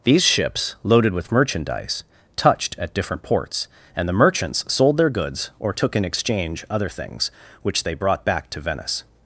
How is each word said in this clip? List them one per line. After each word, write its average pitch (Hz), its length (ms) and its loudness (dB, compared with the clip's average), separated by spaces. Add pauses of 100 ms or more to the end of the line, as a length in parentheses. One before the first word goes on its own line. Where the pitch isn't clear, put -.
These 151 200 4
ships, - 580 -2
loaded 110 320 6
with 87 180 -4
merchandise, 73 720 0 (320)
touched - 440 2
at 87 160 -6
different 90 260 -2
ports, - 460 -4 (280)
and 87 120 0
the 90 40 0
merchants 110 560 2
sold 139 280 4
their 160 140 2
goods 76 480 -4
or 104 140 -2
took - 240 -2
in 104 80 2
exchange 85 680 -4
other 104 180 -2
things - 440 -8 (320)
which - 200 -2
they 82 120 -4
brought 95 280 0
back 87 280 -2
to 78 100 -10
Venice. - 440 -6 (200)